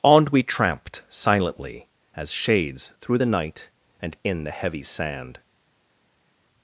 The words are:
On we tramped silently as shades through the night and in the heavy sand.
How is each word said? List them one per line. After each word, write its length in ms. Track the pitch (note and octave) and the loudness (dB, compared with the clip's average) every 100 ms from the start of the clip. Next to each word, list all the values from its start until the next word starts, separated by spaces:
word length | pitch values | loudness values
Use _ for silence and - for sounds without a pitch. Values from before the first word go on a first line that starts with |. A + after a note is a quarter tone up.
On 240 | C#3 D3+ D3 | 8 8 8
we 100 | C#3 | 2
tramped 640 | - - G2+ D#2 - - _ | 0 0 0 0 -10 -16 _
silently 760 | - - G2+ E2+ - C#2+ A1+ - _ _ | 0 4 4 2 -4 -12 -14 -20 _ _
as 160 | - D2+ | -12 -8
shades 640 | - - G#2+ D2+ C2+ - _ | -4 0 0 0 -8 -18 _
through 180 | - A#2+ | -4 0
the 80 | |
night 440 | B2 G2+ D#2 - - _ _ _ | 0 0 -4 -10 -20 _ _ _
and 160 | F2 - | -12 -6
in 220 | G2+ F2 | -6 -4
the 80 | D2 | -6
heavy 320 | - F#2 D#2 | -6 -6 -6
sand. 560 | C2+ - D#2 C#2 B1+ - _ _ _ _ _ _ _ _ _ _ _ _ | -10 -6 -6 -8 -14 -18 _ _ _ _ _ _ _ _ _ _ _ _